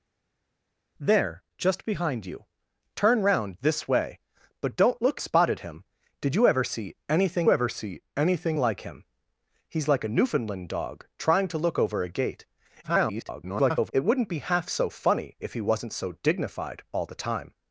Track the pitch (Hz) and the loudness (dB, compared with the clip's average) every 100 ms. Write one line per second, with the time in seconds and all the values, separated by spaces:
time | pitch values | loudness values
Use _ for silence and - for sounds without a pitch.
0 | _ _ _ _ _ _ _ _ _ _ | _ _ _ _ _ _ _ _ _ _
1 | 147 208 95 82 _ _ 180 185 - 165 | 2 4 2 -6 _ _ -2 0 -4 -2
2 | 170 123 90 67 - _ _ _ _ - | -2 -2 -6 -10 -14 _ _ _ _ 2
3 | 208 240 196 165 101 90 143 151 - 123 | 4 4 4 2 0 0 0 0 2 2
4 | 73 - _ _ _ _ 135 107 214 - | 2 -8 _ _ _ _ -6 4 4 4
5 | 247 - - 165 165 101 90 78 - _ | 0 0 0 2 4 0 -6 -12 -18 _
6 | _ _ 143 151 233 131 127 - 98 - | _ _ -2 4 4 4 0 -4 -8 -10
7 | - 156 190 180 175 151 120 - 104 90 | -2 0 2 2 2 2 0 -4 -8 -10
8 | _ - 160 175 170 156 120 101 87 73 | _ -2 0 0 -2 0 0 -2 -10 -14
9 | _ _ _ _ _ _ _ 160 143 143 | _ _ _ _ _ _ _ -4 0 0
10 | 110 127 262 147 110 95 90 92 67 76 | 2 0 2 0 -2 -6 -4 -4 -6 -8
11 | - _ - 175 190 156 165 147 110 104 | -20 _ 0 2 0 -2 -2 0 0 0
12 | 90 92 123 - - _ _ - - 170 | -2 -2 -4 -6 -20 _ _ -18 -2 0
13 | 131 104 - 65 90 101 131 143 101 135 | 0 -2 -8 -12 -6 0 2 2 0 0
14 | 160 254 233 160 - 180 175 - 95 - | 2 0 -2 -4 -2 -2 -2 -2 -2 0
15 | 180 180 76 _ 104 120 104 110 113 - | 0 0 -4 _ -8 -4 0 0 -2 -6
16 | 92 85 147 185 - - 76 - _ 98 | -8 0 0 0 -4 -6 -8 -10 _ -6
17 | 85 - 120 110 - _ _ | -6 -8 -6 -6 -8 _ _